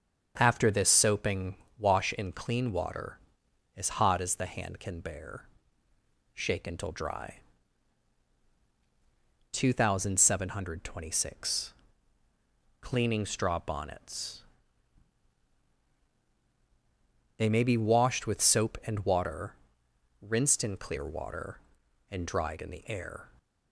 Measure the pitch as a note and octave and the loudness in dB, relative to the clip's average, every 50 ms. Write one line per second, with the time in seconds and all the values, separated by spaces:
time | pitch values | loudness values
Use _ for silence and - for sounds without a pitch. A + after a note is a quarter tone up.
0 | _ _ _ _ _ _ _ - B2 A#2+ - - - A2 G2+ G#2+ F#2+ - - - | _ _ _ _ _ _ _ 4 4 4 4 6 2 4 4 4 4 6 6 6
1 | - A2 G#2 G2 - G#2 G2 F#2+ F#2 F#2 F#2+ - - _ _ - G#2+ G2 F#2+ G2 | 6 4 2 2 0 -2 -2 -2 -4 -6 -8 -10 -20 _ _ 0 4 4 4 4
2 | - - - - G2+ F2+ - - - - A#2 A#2+ B2+ A#2+ F#2 E2+ E2+ E2 - - | 2 -2 -4 -4 -6 -6 -8 -8 -4 -2 -2 0 0 0 -2 -2 -2 -2 -6 -8
3 | - - - - - _ _ _ _ _ _ _ _ _ _ G2+ G2 - - - | -10 -10 -12 -16 -20 _ _ _ _ _ _ _ _ _ _ -6 -4 -4 2 4
4 | A2+ G2 F#2 F2 F2+ F2 - - F#2 - - F#2 E2+ E2+ E2+ - - G#2+ F2+ E2+ | 4 4 4 2 0 -2 -2 -4 -4 -6 -6 -10 -10 -10 -12 -10 -10 -10 -10 -8
5 | - D#2+ D#2 D2 D2+ - G1+ - - - _ _ _ _ _ _ _ _ _ _ | -8 -10 -10 -10 -12 -12 -14 -14 -16 -18 _ _ _ _ _ _ _ _ _ _
6 | _ _ _ _ _ _ _ - - - F#2+ - - F2 E2+ E2+ F2 F2 E2+ - | _ _ _ _ _ _ _ -4 0 0 0 0 -2 -8 -6 -6 -6 -8 -6 -6
7 | D#2+ - - - - - - - - _ _ _ _ _ _ _ _ _ _ _ | -6 -4 -4 -6 -8 -10 -14 -18 -20 _ _ _ _ _ _ _ _ _ _ _
8 | _ _ _ _ _ _ _ _ _ _ _ _ _ _ _ _ _ _ _ _ | _ _ _ _ _ _ _ _ _ _ _ _ _ _ _ _ _ _ _ _
9 | _ _ _ _ _ _ _ _ _ _ - - - C3 B2 - A#2 G#2+ G2 G2 | _ _ _ _ _ _ _ _ _ _ -4 2 2 2 4 4 2 2 2 2
10 | G2 G2+ F#2+ F2+ - - G2+ F#2 F#2+ F#2+ - G#2 F#2+ F#2 E2 - - - - E2+ | 0 0 4 4 4 4 4 2 -2 -4 -4 -6 -6 -6 -8 -8 -10 -12 -12 -10
11 | D#2+ D#2+ - - - - - - - - - - - - - _ _ _ _ _ | -10 -4 -2 -2 -2 -2 -6 -8 -4 -2 -2 -2 -4 -6 -14 _ _ _ _ _
12 | _ _ _ _ _ _ _ _ _ _ _ _ _ _ _ _ - - - B2 | _ _ _ _ _ _ _ _ _ _ _ _ _ _ _ _ -10 -2 0 2
13 | A#2+ A#2 A2+ G#2+ G#2 - - - G#2 F#2 E2+ E2+ - - D#2 C#2+ D2 C#2+ - - | 2 2 2 0 0 -2 -4 -2 0 0 0 0 -2 -4 -6 -6 -6 -10 -14 -16
14 | _ - - - - - - - - - _ _ _ _ _ _ _ _ _ _ | _ -12 -10 -8 -8 -8 -10 -14 -20 -20 _ _ _ _ _ _ _ _ _ _
15 | _ _ _ _ _ _ _ _ _ _ _ _ _ _ _ _ _ _ _ _ | _ _ _ _ _ _ _ _ _ _ _ _ _ _ _ _ _ _ _ _
16 | _ _ _ _ _ _ _ _ _ _ _ _ _ _ _ _ _ _ _ _ | _ _ _ _ _ _ _ _ _ _ _ _ _ _ _ _ _ _ _ _
17 | _ _ _ _ _ _ _ - A2+ A2 A2 A2+ B2 B2+ A#2+ A2+ A2 G#2 A2+ A#2 | _ _ _ _ _ _ _ 2 2 4 4 4 6 4 4 4 6 6 6 6
18 | A#2+ B2+ - - - A2+ G2+ - - - - A2 A2 A2 - - - - G#2+ G2+ | 6 4 2 -2 -2 -4 -2 2 4 4 4 4 2 0 -2 -8 -6 -4 -4 -2
19 | F#2+ G2+ F#2 F2 F2+ D#2+ D#2+ E2 F2 - - _ _ _ _ _ _ _ _ _ | 2 2 2 2 2 -2 -6 -6 -8 -10 -10 _ _ _ _ _ _ _ _ _
20 | _ _ _ _ G#2 G2+ A2+ A2+ C#3 C#3+ - - - A2 G2 - - - D#2+ C#2 | _ _ _ _ -6 -2 0 2 4 2 2 2 0 -6 -4 -8 -6 -6 -6 -6
21 | C#2+ D2 D#2 D2 - - - E2+ - - - - _ _ _ _ _ _ _ _ | -6 -6 -6 -6 -8 -6 -8 -8 -10 -10 -12 -14 _ _ _ _ _ _ _ _
22 | _ _ G2+ F#2 F2 E2+ - F#2 D#2+ D#2 D#2+ E2 F2 E2 E2 - - - A2+ F#2 | _ _ -6 -6 -6 -2 -2 -2 -2 -2 -6 -8 -10 -10 -12 -12 -8 -8 -8 -6
23 | - - - - - - - _ _ _ _ _ _ _ | -6 -8 -12 -14 -16 -18 -20 _ _ _ _ _ _ _